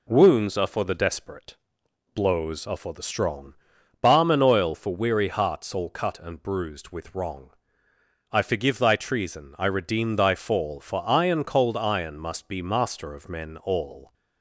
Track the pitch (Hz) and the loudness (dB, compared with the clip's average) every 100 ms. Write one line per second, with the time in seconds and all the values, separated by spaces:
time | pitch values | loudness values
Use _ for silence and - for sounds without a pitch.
0 | - 120 190 123 104 101 95 110 95 87 | 2 8 8 8 0 0 -2 -2 -2 0
1 | 95 - - 73 - - _ _ _ _ | 0 -2 -12 -18 -20 -20 _ _ _ _
2 | _ - 98 87 80 80 - 92 90 80 | _ 0 2 2 -2 -8 -6 -8 -8 -10
3 | - - 92 71 69 _ _ _ _ _ | -8 -2 -2 -2 -14 _ _ _ _ _
4 | 120 147 170 147 135 113 85 78 104 90 | 6 6 6 4 6 6 2 -2 -6 -2
5 | 117 107 98 - 95 76 - 95 85 - | 0 0 0 0 -2 -2 -6 -6 -6 -4
6 | 104 - 82 80 - 98 82 73 - 85 | -6 -6 -14 -10 -4 -4 -4 -10 -12 -14
7 | - 95 87 71 67 _ _ _ _ _ | -10 -8 -8 -8 -18 _ _ _ _ _
8 | _ _ _ 110 - 110 127 117 120 107 | _ _ _ -2 0 0 -2 2 2 2
9 | - 127 92 - 71 - 95 95 85 110 | 0 -4 -4 -10 -16 -4 -2 -2 -2 -2
10 | 113 104 98 92 - 104 76 73 - 95 | 0 2 2 2 0 -2 -2 -8 -6 -6
11 | 87 143 180 165 139 139 123 110 107 101 | 0 2 2 -2 0 2 2 0 -2 -2
12 | 80 76 82 - _ 95 90 113 120 - | -4 -8 -8 -8 _ -8 -2 0 0 -4
13 | 76 73 - 82 78 80 - 92 71 67 | -12 -12 -10 -10 -10 -10 -4 -4 -4 -14
14 | 67 _ _ _ | -20 _ _ _